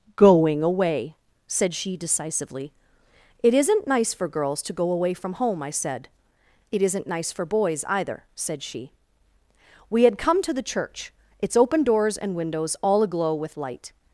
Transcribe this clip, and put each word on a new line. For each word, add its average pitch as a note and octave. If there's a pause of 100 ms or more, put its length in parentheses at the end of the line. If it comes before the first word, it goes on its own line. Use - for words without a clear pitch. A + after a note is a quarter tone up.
(140)
'Going D#3+
away,' E3 (320)
said F3+
she F#3+
decisively. D#3 (720)
'It A#3
isn't D4
nice B3
for F3+
girls D3
to -
go F3
away F3+
from F#3
home,' G3
I C#3+
said. C3+ (640)
'It G3
isn't F#3+
nice E3
for F3+
boys, E3
either,' F#3+ (100)
said D3
she. B2 (1000)
We A#3
had A3+
come E4+
to E4
the B3+
church, - (280)
its -
open C4
doors G#3+
and G3
windows D#3+
all G3
aglow E3+
with D#3
light. C3 (220)